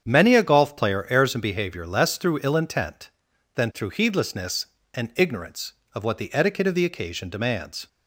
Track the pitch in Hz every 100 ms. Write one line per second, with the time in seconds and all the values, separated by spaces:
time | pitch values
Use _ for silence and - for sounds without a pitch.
0 | - 135 214 247 196 147 139 - 107 98
1 | - 127 131 120 107 95 98 85 82 98
2 | 165 - 180 151 139 156 160 - 82 -
3 | - _ _ _ _ - 117 - 101 -
4 | 226 190 113 101 90 - - _ _ -
5 | 113 - 180 107 82 - - _ _ 117
6 | 110 107 104 131 190 196 190 175 175 -
7 | 87 85 90 98 120 107 71 - - _